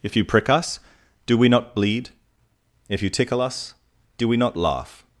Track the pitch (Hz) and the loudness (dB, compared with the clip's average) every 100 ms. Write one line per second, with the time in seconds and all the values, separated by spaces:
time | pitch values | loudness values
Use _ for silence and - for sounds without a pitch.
0 | 104 113 101 110 - 147 - - _ _ | -2 -2 2 2 2 0 -2 -12 _ _
1 | _ _ - 120 123 120 - 104 101 113 | _ _ -2 4 4 4 0 -4 -2 -2
2 | 123 _ _ _ _ _ _ _ _ 98 | -8 _ _ _ _ _ _ _ _ -4
3 | 98 - 123 123 127 - - _ _ _ | -4 -2 -2 -2 -4 -6 -14 _ _ _
4 | _ - 117 120 120 85 82 65 - - | _ -4 0 2 0 0 -2 -2 -8 -20
5 | _ _ | _ _